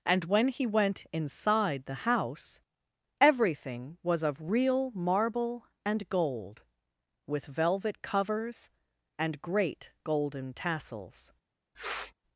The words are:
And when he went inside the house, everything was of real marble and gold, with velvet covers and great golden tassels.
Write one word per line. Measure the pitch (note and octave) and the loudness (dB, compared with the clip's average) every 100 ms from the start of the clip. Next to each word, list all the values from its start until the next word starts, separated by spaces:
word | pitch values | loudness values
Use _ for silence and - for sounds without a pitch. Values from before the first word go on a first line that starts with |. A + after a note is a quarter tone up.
And | - F#3 | 2 0
when | E3+ G#3 C4 | 4 2 2
he | - | 0
went | B3 G#3+ G3+ G3 - | 0 2 2 -2 -6
inside | E3 D3 - G#3+ A3 G3 C#3 | -4 -4 -2 2 2 2 -2
the | C3+ C3+ A3+ | -6 -4 0
house, | A#3+ B2 D3 - - _ _ _ _ _ _ | 0 0 -6 -12 -14 _ _ _ _ _ _
everything | D4 B3+ G#3+ - - A#2+ B2+ E3+ | 6 8 2 2 -6 -8 -10 -6
was | E3+ E3+ | 0 2
of | D3+ C#3+ D#3+ | 0 -2 0
real | A3+ C4 C4 C4 | 2 4 2 -2
marble | G#3 F3 F#3+ A3+ A#3+ A#3+ A#3+ _ _ | -2 0 2 2 0 -4 -6 _ _
and | G#3 G#3+ G3+ | -2 -2 0
gold, | F#3 D#3 B2 G2 G#2+ _ _ _ _ _ _ - | 0 0 -2 -8 -14 _ _ _ _ _ _ -6
with | D3 - | -6 -4
velvet | C#3 E3 F#3+ G#3+ - | 0 2 2 -2 -6
covers | - G3+ G3 G#3+ A#3 - - _ _ _ _ - | -2 0 0 -2 -4 -10 -16 _ _ _ _ -4
and | D#3+ D3 | -4 -2
great | E3+ G3+ F3 - - _ | -2 0 0 -4 -18 _
golden | - D3+ D3 C3+ C3 | -2 0 0 -4 -10
tassels. | B2+ F3 D#3+ - A2 F#2+ - - _ _ _ _ - - - - _ _ | -6 -4 -4 -6 -10 -12 -14 -16 _ _ _ _ -12 -8 -8 -10 _ _